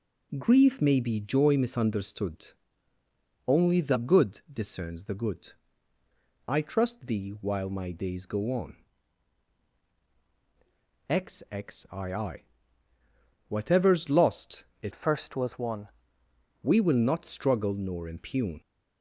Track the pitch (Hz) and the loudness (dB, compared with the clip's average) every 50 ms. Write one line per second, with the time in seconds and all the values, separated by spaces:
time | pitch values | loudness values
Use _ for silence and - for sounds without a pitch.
0 | _ _ _ _ _ _ - 139 139 - 247 269 269 269 - - 151 143 139 131 | _ _ _ _ _ _ -10 -4 4 6 8 8 8 6 4 4 2 4 4 4
1 | 120 120 110 107 104 - - 135 147 147 143 139 127 117 - 123 113 110 104 104 | 2 0 -2 -2 -2 0 2 4 4 4 4 2 0 0 0 0 0 2 0 0
2 | 95 - - - 104 87 78 _ - - _ _ _ _ _ _ _ _ _ _ | -4 -4 -4 -4 -4 -4 -4 _ -18 -20 _ _ _ _ _ _ _ _ _ _
3 | _ _ _ _ _ _ _ _ _ - 135 165 175 175 175 180 156 127 131 117 | _ _ _ _ _ _ _ _ _ 2 2 4 4 4 2 2 2 2 0 -2
4 | 117 - 180 185 135 98 - - _ - 139 - 104 - - - 87 82 85 82 | 2 4 6 6 6 4 -2 -16 _ -12 -8 -6 -6 -6 -6 -8 -8 -8 -8 -10
5 | 95 - 98 101 117 110 87 - - - - _ _ _ _ _ _ _ _ _ | -8 -8 -6 -4 -4 -4 -4 -6 -12 -20 -20 _ _ _ _ _ _ _ _ _
6 | _ _ _ _ _ _ _ _ _ - 131 151 151 - - 220 233 233 - _ | _ _ _ _ _ _ _ _ _ -4 -2 -2 -2 0 0 0 0 0 -2 _
7 | 123 120 110 101 98 98 101 104 98 98 101 98 95 95 98 95 92 90 87 82 | -6 -4 -4 -4 -4 -6 -10 -6 -4 -2 -2 -2 -2 -2 -4 -4 -4 -6 -6 -4
8 | 98 92 90 90 87 _ - 101 104 117 131 120 85 - - _ _ _ _ _ | -4 -4 -4 -6 -6 _ -4 -2 -2 -2 -4 -4 -6 -8 -12 _ _ _ _ _
9 | _ _ _ _ _ _ _ _ _ _ _ _ _ _ _ _ _ _ _ _ | _ _ _ _ _ _ _ _ _ _ _ _ _ _ _ _ _ _ _ _
10 | _ _ _ _ _ _ _ _ _ _ _ _ _ _ _ _ _ _ _ _ | _ _ _ _ _ _ _ _ _ _ _ _ _ _ _ _ _ _ _ _
11 | _ - 156 - 185 - - - - _ 107 101 - - - - - - - 95 | _ -2 -2 -2 -2 -4 -10 -10 -8 _ -10 -10 -8 -8 -10 -12 -10 -10 -8 -8
12 | 95 92 92 104 110 92 76 - _ _ _ _ _ _ _ _ _ _ _ _ | -6 -4 -4 -4 -4 -6 -8 -12 _ _ _ _ _ _ _ _ _ _ _ _
13 | _ _ _ _ _ _ _ _ _ _ 104 107 104 - 170 185 175 196 180 160 | _ _ _ _ _ _ _ _ _ _ -6 -6 0 2 2 4 6 4 4 2
14 | - - 139 170 165 117 - - - _ - - - _ _ _ - 101 - - | 2 2 4 4 4 4 2 -4 -10 _ -12 -14 -14 _ _ _ -10 -10 -10 -4
15 | - 156 151 143 - - - 135 127 117 - - 120 117 110 104 104 107 _ _ | -2 0 0 0 -2 -6 -4 -4 -4 -4 -4 -6 -6 -6 -6 -6 -10 -16 _ _
16 | _ _ _ _ _ _ _ _ _ _ _ _ - 120 185 226 208 170 139 120 | _ _ _ _ _ _ _ _ _ _ _ _ 0 2 2 4 4 4 4 4
17 | 113 123 156 165 - - - - - 139 127 110 101 101 101 101 98 92 92 87 | 4 2 0 -2 -4 -8 -8 -2 0 0 0 2 0 -2 -2 -2 -4 -4 -4 -6
18 | 85 82 85 82 - - - 135 120 92 76 71 _ _ _ _ _ _ _ _ | -6 -8 -10 -10 -10 -4 -2 -2 -2 -2 -4 -8 _ _ _ _ _ _ _ _